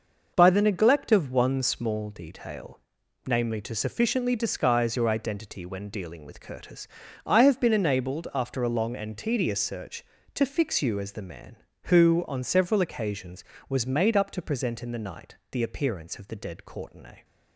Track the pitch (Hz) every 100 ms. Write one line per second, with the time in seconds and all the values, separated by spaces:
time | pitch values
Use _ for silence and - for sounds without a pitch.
0 | _ _ _ - 180 185 208 180 220 285
1 | - 208 139 127 127 135 127 - 117 107
2 | 107 104 82 - - 71 - - _ _
3 | _ _ 135 120 117 110 - 113 127 -
4 | 233 262 247 240 226 - 135 120 120 123
5 | 117 110 - 101 104 - 90 95 101 104
6 | 85 76 73 - - 65 - - - -
7 | - - - 190 277 269 233 214 170 131
8 | 127 147 165 135 120 135 123 117 113 113
9 | 107 107 214 233 143 101 - 92 82 -
10 | _ _ _ - 262 - 320 - 127 101
11 | 98 - 95 64 57 131 _ _ - 175
12 | 170 165 - 135 127 185 180 214 180 -
13 | 107 98 87 90 - - - 135 117 135
14 | 202 202 196 - - 143 123 117 120 117
15 | 104 82 - - _ 123 113 - 139 90
16 | 82 - 101 107 95 85 - 104 85 -
17 | - - _ _ _